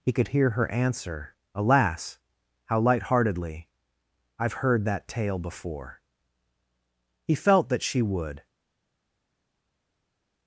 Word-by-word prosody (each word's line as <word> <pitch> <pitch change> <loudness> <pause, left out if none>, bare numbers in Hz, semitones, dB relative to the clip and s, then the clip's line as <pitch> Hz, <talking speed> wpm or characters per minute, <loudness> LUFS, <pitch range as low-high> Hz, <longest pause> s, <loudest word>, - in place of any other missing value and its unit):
He 125 - 0
could 120 -1 0
hear 135 -2 +3
her 115 0 -1
answer 100 - -3 0.2
alas, 105 -5 +2 0.5
how 110 - 0
lightheartedly 110 -9 +1 0.7
"I've - - -3
heard 125 -5 +2
that 100 -2 -3
tale 105 -5 -3
before!" 85 -5 -10 1.2
He 160 - +1
felt 190 +2 +4
that 125 - -1
she 130 - 0
would 85 -9 -4
110 Hz, 105 wpm, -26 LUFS, 85-125 Hz, 1.2 s, felt